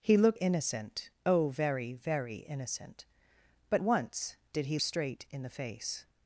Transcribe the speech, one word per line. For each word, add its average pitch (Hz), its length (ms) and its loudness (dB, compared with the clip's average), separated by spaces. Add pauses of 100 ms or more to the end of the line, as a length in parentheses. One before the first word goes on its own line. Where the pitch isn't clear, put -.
He 214 160 8
looked 220 220 6
innocent, 151 760 -2 (140)
oh, 170 240 4
very, 131 440 -2
very 127 440 -4
innocent, - 680 -10 (640)
but 208 120 2
once 190 560 -2 (160)
did 147 140 -2
he 151 120 -2
straight 147 540 -4
in 139 100 -8
the 127 80 -8
face. - 560 -10 (200)